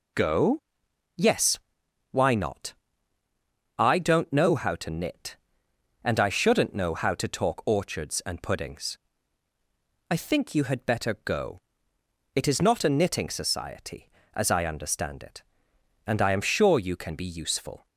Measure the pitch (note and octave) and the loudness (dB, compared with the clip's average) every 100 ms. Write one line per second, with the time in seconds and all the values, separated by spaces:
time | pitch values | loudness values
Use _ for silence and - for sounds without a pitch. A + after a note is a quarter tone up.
0 | _ - E2+ E2 E3 D4+ _ _ _ _ | _ 0 2 4 2 0 _ _ _ _
1 | _ - G#3 - - - _ _ _ _ | _ 2 2 2 0 -2 _ _ _ _
2 | _ C3 C3+ A2+ D#2 - - _ _ _ | _ 2 4 4 0 -6 -16 _ _ _
3 | _ _ _ _ _ _ _ - A2+ E3+ | _ _ _ _ _ _ _ 2 2 4
4 | E3 E3 - C#3 F3+ C#3+ F#2+ E2+ - D#2+ | 2 2 2 2 2 2 -2 -4 -6 -6
5 | F2 - - - _ _ _ _ _ _ | -6 -8 -18 -18 _ _ _ _ _ _
6 | - A2+ G2+ - A3 A3+ B2 G2+ F2 D#2+ | -2 2 2 2 2 4 2 0 -2 0
7 | G#2+ F2 A2 - F2+ - - G#2 G2 - | -2 -2 -4 -2 -2 -2 0 0 0 -10
8 | D2 - - E2+ - F#2 D#2 E2 - - | -6 -6 -6 -8 -4 -4 -4 -8 -10 -12
9 | _ _ _ _ _ _ _ _ _ _ | _ _ _ _ _ _ _ _ _ _
10 | _ E3 - D4+ - D3+ C3 C3 - A#2 | _ -4 0 0 2 -2 0 -2 -2 -2
11 | A#2+ G#2 - D#2 A#1+ G1+ _ _ _ _ | -2 -4 -2 -4 -4 -10 _ _ _ _
12 | _ _ _ C3+ D3 C3+ F#3 A#3 D#3 C#3 | _ _ _ -2 0 2 2 4 2 2
13 | F3 - D#2 - D#2 - C#2+ - - - | 2 0 -4 -4 -4 -4 -6 -12 -16 -16
14 | _ _ _ - G#2+ F2+ E2+ D2+ D2 - | _ _ _ -4 0 2 0 -4 -6 -4
15 | D#2 C#2 - - _ _ _ _ _ _ | -4 -8 -16 -20 _ _ _ _ _ _
16 | - G#2+ G2 G2 - - G#3 D3 F2+ F2+ | -4 2 2 2 0 4 4 4 0 -4
17 | - D2+ F2+ E2 D2+ - - - _ | -6 -8 -8 -8 -6 -6 -6 -14 _